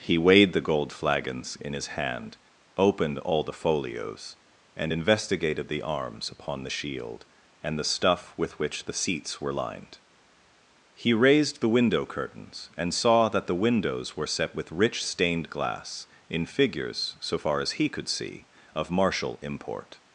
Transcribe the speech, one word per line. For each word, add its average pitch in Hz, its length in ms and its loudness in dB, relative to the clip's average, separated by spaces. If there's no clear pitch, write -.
He 87 160 2
weighed 92 360 8
the 87 80 2
gold 73 300 0
flagons 65 680 -4
in 71 120 -8
his 69 140 -8
hand, 62 500 -6
opened 85 440 2
all 80 240 0
the 71 100 -6
folios, 58 800 -4
and 82 180 -2
investigated 82 760 0
the 76 140 -4
arms 64 480 -6
upon 67 340 -8
the 65 60 -8
shield, 62 580 -8
and 78 160 -2
the 73 120 -2
stuff - 460 2
with 82 220 -4
which - 260 -4
the - 80 -10
seats - 480 -6
were 71 120 -4
lined. 58 440 -8
He 117 220 2
raised 139 460 4
the 117 80 2
window 107 360 4
curtains, - 720 -10
and 87 160 -2
saw 117 360 4
that 98 180 -2
the 92 80 0
windows 87 600 0
were 76 120 -4
set - 280 -4
with 78 160 -6
rich 101 320 0
stained 85 460 0
glass 60 560 -6
in 82 160 -2
figures, 78 720 -2
so - 200 -4
far 73 240 0
as 69 100 -4
he 151 160 -2
could - 220 -8
see, - 380 -8
of 80 160 -4
martial 85 500 0
import. 69 600 -10